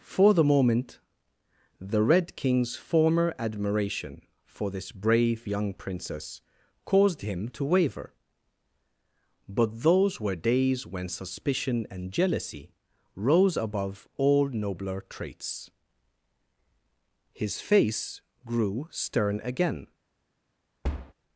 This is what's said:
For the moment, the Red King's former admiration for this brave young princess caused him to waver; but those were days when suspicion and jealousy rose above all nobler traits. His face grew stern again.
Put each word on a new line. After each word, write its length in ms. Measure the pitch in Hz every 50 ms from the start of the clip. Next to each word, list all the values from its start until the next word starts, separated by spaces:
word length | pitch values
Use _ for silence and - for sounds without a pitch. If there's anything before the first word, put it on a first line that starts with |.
For 320 | _ - - - 190 214 202
the 100 | 170 151
moment, 560 | 143 143 143 131 120 113 120 - - - _ _ _ _ _ _ _ _ _ _ _ _ _ _ _ _ _
the 220 | 95 98 107 107
Red 340 | 107 120 160 185 170 - _
King's 400 | - - 131 127 127 123 117 -
former 580 | - - - - 160 156 160 165 165 170 - - -
admiration 840 | 117 113 110 104 101 101 104 107 104 101 - - - 71 71 76 _ _ _ _ _
for 260 | _ _ - 107 98
this 200 | 92 95 - -
brave 560 | - 95 98 110 113 117 120 117 117 110 -
young 260 | 101 98 101 107 101 95
princess 680 | - - 98 92 87 - - 80 76 - - - - _ _ _ _ _ _ _ _ _
caused 380 | - - 196 202 202 170 -
him 280 | - 104 95 87 101
to 180 | 127 - - 139
waver; 500 | 143 170 190 175 123 - 78 - - _ _ _ _ _ _ _ _ _ _ _ _ _ _ _ _ _ _ _ _ _ _ _ _ _ _ _
but 360 | - 101 113 117 107 110 113 123
those 380 | 160 180 185 196 196 - -
were 160 | 110 101 95
days 500 | 82 - 113 123 131 131 131 131 127 -
when 220 | 92 92 90 92 92
suspicion 760 | - - 95 92 - - _ 143 131 - - 131 120 117 110 -
and 220 | 95 92 92 92 92
jealousy 580 | - 180 185 151 92 - - - 73 76 - _ _ _ _ _ _ _ _ _
rose 420 | 90 104 123 156 180 196 190 156
above 500 | - 113 107 104 101 98 98 98 - - _ _
all 300 | - 139 143 143 143 143
nobler 540 | 143 127 110 104 101 95 92 98 95 95 98
traits. 680 | - _ - - 92 73 69 _ - - - - - - _ _ _ _ _ _ _ _ _ _ _ _ _ _ _ _ _ _ _ _ _ _ _ _ _ _ _ _ _ _ _ _ _
His 260 | - 110 104 - -
face 640 | - - 208 208 143 107 110 - - - - - _ _ _ _ _
grew 420 | 120 120 117 110 98 98 120 151 160
stern 500 | - - - - - 123 104 101 104 104
again. 480 | - 127 127 131 180 160 98 73 - _ _ _ _ _ _ _ _ _ _ _ _ _ _ _ _ _ _ _ _ - - - - - _ _ _ _ _